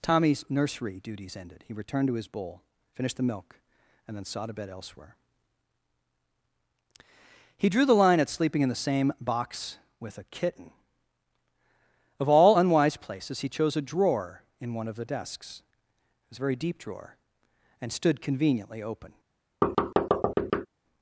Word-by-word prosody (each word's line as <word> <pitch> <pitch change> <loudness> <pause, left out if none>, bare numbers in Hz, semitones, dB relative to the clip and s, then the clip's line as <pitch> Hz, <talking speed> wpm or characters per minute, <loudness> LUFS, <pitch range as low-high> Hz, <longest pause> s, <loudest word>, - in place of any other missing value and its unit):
Tommy's 160 -3 +3
nursery 135 -8 -2
duties 100 -2 -12
ended, 90 -2 -17
he 115 - -11
returned 135 +6 -2
to 125 - -1
his 110 -4 -7
bowl, - - -11 0.3
finished 130 0 -4
the 130 - -3
milk, 105 -8 -5 0.5
and 110 - -11
then 100 -2 -11
sought 110 +3 -7
a - - -9
bed 105 -2 -10
elsewhere. 95 -2 -16 2.4
He 200 - +3
drew 260 +8 +4
the 245 -4 +7
line 185 -5 +7
at 140 - 0
sleeping 155 -3 0
in 135 - +3
the 120 - -3
same 140 -1 0
box 120 0 -5 0.2
with - - -13
a - - -13
kitten. - - -6 1.5
Of 140 - -2
all 170 +8 +9
unwise 160 -4 +5
places, 95 +8 -10
he 135 - -3
chose 155 +4 -1
a 155 - 0
drawer 125 - -1 0.2
in 120 -2 -7
one 115 0 -6
of 110 - -9
the 115 0 -8
desks. - - -9 0.6
It 115 - -19
was - - -15
a 130 - -8
very 135 -2 0
deep 165 +6 -5
drawer, - - -14 0.6
and 120 -2 -8
stood 160 -1 0
conveniently 125 -7 -1
open. 110 +1 -11
130 Hz, 155 wpm, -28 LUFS, 110-155 Hz, 2.4 s, all